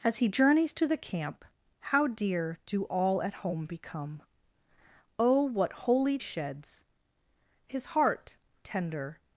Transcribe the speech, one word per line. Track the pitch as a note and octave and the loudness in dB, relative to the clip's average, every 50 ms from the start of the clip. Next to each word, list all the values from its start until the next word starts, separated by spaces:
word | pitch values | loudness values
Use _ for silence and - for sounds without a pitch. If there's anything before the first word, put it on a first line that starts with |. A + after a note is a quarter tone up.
| - | 0
As | A#3 A3+ | 0 0
he | - B3 | 2 0
journeys | G#3+ G3 - C4 C#4 D4+ D#4+ E4 D4+ - | 0 4 4 6 6 6 4 2 0 0
to | - E4 | -2 0
the | C#4 G#3+ | 0 0
camp, | - - - - E3+ D3+ D3 - _ - - _ _ _ _ _ _ | -4 -4 -6 -4 -4 -4 -6 -8 _ -20 -20 _ _ _ _ _ _
how | - - - C#4+ D4+ | -4 0 2 2 2
dear | C#4 A3 - G#3 G3 F#3 F3 E3 D#3+ E3 - _ | 2 0 -2 -2 0 0 0 -2 -4 -6 -8 _
do | - G#3 G3 G3 | -4 -4 -4 -2
all | - - F#3 F#3 F#3+ F#3+ F#3 | -2 -2 0 2 2 2 0
at | D#3 G3 - | -2 -4 -6
home | - - F#3 F3+ D#3+ D#3 | -4 -6 -4 -4 -4 -6
become! | D3+ F3 E3 - - - D#3 C#3+ D3 D3+ D3 - _ _ _ _ _ _ _ _ _ _ _ _ - - - _ _ _ - | -8 -10 -12 -10 -10 -8 -8 -8 -8 -10 -12 -16 _ _ _ _ _ _ _ _ _ _ _ _ -20 -20 -20 _ _ _ 2
Oh, | A#3 B3 C4 C#4 C#4+ | 4 4 6 4 4
what | C4+ A#3 G3 F#3 - - | 2 2 2 0 0 0
holy | - - - A#3+ C4 C4+ C#4 C#4 | -4 2 4 4 4 4 2 0
sheds! | C4+ - - - E3+ D3 C#3 C#3 C#3+ D3 - - - _ _ _ _ _ _ _ _ _ _ _ _ _ _ _ _ _ | -2 -4 -6 -6 -6 -6 -6 -8 -10 -12 -14 -14 -14 _ _ _ _ _ _ _ _ _ _ _ _ _ _ _ _ _
His | _ - C4+ - | _ -6 -6 -6
heart, | - - D4+ D4 A#3 D#3+ - _ - - _ _ _ _ _ _ | -2 2 4 4 4 2 0 _ -20 -20 _ _ _ _ _ _
tender! | - - F#3+ F3 E3 D#3 D3+ C3+ C#3 D#3+ _ _ _ _ | -4 -4 -2 -2 -2 -4 -6 -6 -8 -10 _ _ _ _